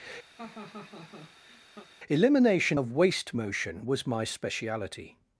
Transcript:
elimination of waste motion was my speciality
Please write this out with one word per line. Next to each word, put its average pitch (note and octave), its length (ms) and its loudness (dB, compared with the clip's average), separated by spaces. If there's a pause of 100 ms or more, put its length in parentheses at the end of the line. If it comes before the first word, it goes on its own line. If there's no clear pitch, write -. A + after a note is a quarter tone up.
(2000)
elimination G#3 720 6
of B2+ 180 0
waste E3+ 420 2
motion G2+ 500 -4
was B2+ 220 -2
my A2+ 180 0
speciality - 920 -6 (220)